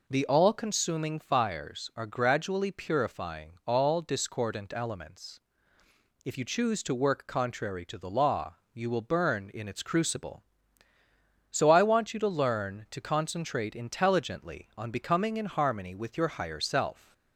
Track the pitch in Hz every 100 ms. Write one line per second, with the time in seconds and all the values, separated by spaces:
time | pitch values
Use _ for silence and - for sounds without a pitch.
0 | _ 135 139 143 190 214 220 202 - 160
1 | 156 156 - 135 110 82 80 - - -
2 | 113 117 123 147 170 190 196 - - 156
3 | 110 - 87 78 78 87 - 123 143 165
4 | 165 131 - - 113 107 101 120 120 95
5 | 80 90 - - _ _ _ _ _ _
6 | _ _ 135 131 123 - 240 220 - 123
7 | 139 131 - 139 123 - 107 92 87 -
8 | 92 107 143 98 78 - _ 113 117 117
9 | 110 165 170 110 98 104 104 - - 165
10 | 160 - - - _ _ _ _ _ _
11 | _ _ _ _ _ - 151 165 208 226
12 | 220 220 214 160 131 110 98 101 110 -
13 | - 151 156 170 160 127 107 120 120 -
14 | 190 185 - 87 73 73 - - 113 123
15 | - 175 214 220 202 - 143 107 92 92
16 | 113 - 113 - 85 78 - 143 95 -
17 | _ _ _